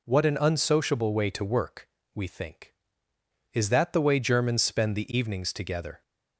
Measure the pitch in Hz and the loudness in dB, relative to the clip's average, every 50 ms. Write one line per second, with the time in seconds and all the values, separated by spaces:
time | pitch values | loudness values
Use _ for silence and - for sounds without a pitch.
0 | _ - 120 147 151 156 147 139 147 156 160 143 - - 151 156 151 - 143 117 | _ 2 2 4 4 4 2 2 2 2 2 2 2 2 2 2 2 0 -2 0
1 | 113 107 107 107 104 101 - - 101 98 117 120 85 - _ - - _ _ _ | 0 0 0 0 0 -2 -2 -4 -4 0 0 -2 -2 -2 _ -20 -20 _ _ _
2 | _ _ _ 107 98 90 - - 90 80 78 _ - _ _ _ _ _ _ _ | _ _ _ -6 -6 -6 -6 -10 -10 -10 -10 _ -20 _ _ _ _ _ _ _
3 | _ _ _ _ _ _ _ _ _ _ _ 120 104 98 117 135 170 - - 170 | _ _ _ _ _ _ _ _ _ _ _ -2 0 2 2 2 2 2 0 2
4 | 147 147 143 139 117 - 123 123 123 120 117 113 - - - - 110 107 101 104 | 2 4 2 2 2 2 2 2 2 0 0 0 -2 -2 0 0 0 0 0 -4
5 | 107 - 113 123 120 110 101 92 90 - - - 92 90 90 85 85 78 73 _ | -4 -2 -2 -2 -2 -2 -4 -6 -6 -8 -8 -8 -6 -6 -6 -6 -6 -10 -14 _
6 | _ _ _ _ _ _ _ | _ _ _ _ _ _ _